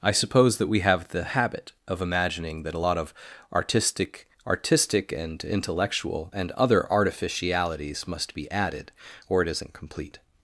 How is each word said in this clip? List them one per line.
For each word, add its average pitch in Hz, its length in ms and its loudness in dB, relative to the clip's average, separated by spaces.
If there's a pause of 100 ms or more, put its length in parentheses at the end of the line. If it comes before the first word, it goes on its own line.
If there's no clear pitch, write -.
I 101 80 2
suppose 123 460 4
that 104 120 0
we 107 100 2
have 92 300 2
the 87 140 -4
habit - 500 -4 (140)
of 92 140 -2
imagining 87 640 -2
that 80 100 -6
a 85 120 -2
lot 87 140 2
of 80 160 -6 (400)
artistic - 720 0 (200)
artistic - 640 2
and 80 340 -6
intellectual 87 840 -2
and 92 220 -4
other 117 360 4
artificialities 87 1200 0
must - 280 -8
be 76 180 -8
added 90 400 -2 (360)
or 92 140 4
it 85 60 2
isn't 78 260 -6
complete. - 460 -12 (240)